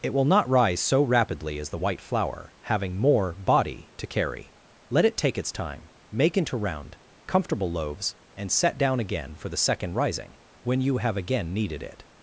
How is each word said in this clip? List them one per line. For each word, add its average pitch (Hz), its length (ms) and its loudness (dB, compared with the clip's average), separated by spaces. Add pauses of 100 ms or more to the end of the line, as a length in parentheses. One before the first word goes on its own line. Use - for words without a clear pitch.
It 131 120 -2
will 135 100 4
not 175 240 4
rise 113 320 4
so 139 220 4
rapidly 78 560 2
as 76 100 -6
the 85 80 -6
white 90 240 0
flour, 87 640 -4
having 98 340 -2
more 101 400 4
"body" 95 640 0
to - 100 -8
carry. 67 460 -4 (360)
Let 151 160 4
it 220 120 2
take - 200 0
its - 140 -6
time; 76 380 -8 (200)
make 139 280 2
into 160 180 0
round, 87 420 -4 (300)
comfortable 120 420 0
loaves, 80 460 -4 (220)
and 101 120 -8
set - 280 0
down 131 240 2
again 80 340 -4
for 90 140 -10
the 82 80 -4
second 92 380 -2
rising, 104 420 -4 (260)
when 127 160 0
you 131 200 2
have 104 180 0
again 92 360 -2
kneaded 92 300 -2
it. - 220 -14 (180)